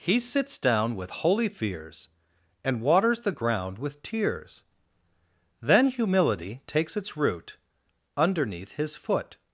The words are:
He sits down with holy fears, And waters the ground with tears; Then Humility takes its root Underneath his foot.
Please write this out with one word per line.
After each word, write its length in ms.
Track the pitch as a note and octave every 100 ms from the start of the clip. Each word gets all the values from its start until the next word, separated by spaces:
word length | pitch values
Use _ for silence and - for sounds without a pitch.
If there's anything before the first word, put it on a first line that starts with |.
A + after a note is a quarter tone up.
He 160 | - A#3
sits 380 | - C#4+ C#4 -
down 380 | C3 A2 A2+
with 260 | G#2 F#2 -
holy 260 | E3 G#3+ A3+
fears, 600 | - G#2+ E2+ D#2+ - - _ _ _ _ _
And 180 | C3+ A#2+
waters 380 | B2 F3 A3+ A#3
the 120 | G#3
ground 480 | D#3 A#2 G#2+ F#2 G2
with 240 | C#3 -
tears; 640 | - A3 F#3+ E2+ D#2 - _ _ _ _ _ _ _ _ _ _
Then 300 | A#2 G3 C4+
Humility 720 | B3 G#3+ F#3+ D3 G2 F2+ B2 -
takes 300 | D#3 E3 G#3
its 220 | F#3 D3+
root 400 | C#3 F2 - - _ _ _ _ _ -
Underneath 600 | F3 E3+ A#2+ F2 F#2+ -
his 200 | D3+ -
foot. 400 | - E3+ - - _